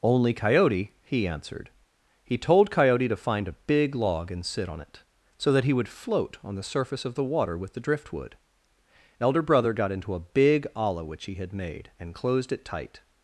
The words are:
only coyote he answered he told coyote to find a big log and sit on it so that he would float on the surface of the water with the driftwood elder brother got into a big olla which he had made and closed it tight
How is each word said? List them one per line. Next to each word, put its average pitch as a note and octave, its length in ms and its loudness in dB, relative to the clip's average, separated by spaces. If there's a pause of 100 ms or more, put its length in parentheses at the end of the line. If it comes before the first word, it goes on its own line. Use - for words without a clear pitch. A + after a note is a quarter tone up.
only A#2+ 300 4
coyote A2+ 680 2
he A2+ 260 -2
answered - 420 -8 (540)
he B2 140 -4
told F#3+ 340 4
coyote B2+ 360 4
to A2 80 0
find G#2 320 -2
a F2 60 -8 (140)
big D3 260 2
log F#2 380 -2
and F2+ 140 -8
sit F#2+ 240 -6
on D#2+ 120 -10
it - 220 -20 (340)
so - 140 2
that C3+ 120 4
he C#3 100 2
would A#2+ 160 0
float - 540 -4
on G2+ 120 -8
the G2 80 -8
surface - 420 -4
of B2 100 -6
the C#3+ 80 -2
water B2+ 340 -2
with F#2 160 -8
the - 60 -10
driftwood A#2 580 -6 (840)
elder C#3 220 2
brother C3 320 4
got G2+ 180 0
into F#2+ 240 -6
a E2+ 40 -6
big C#3+ 460 4 (100)
olla F#2+ 300 -2
which D#2 200 -12
he G2 100 -10
had F#2 180 -8
made F#2 460 -8
and E2+ 160 -12
closed B2+ 380 -2
it - 120 -6
tight - 380 -10 (220)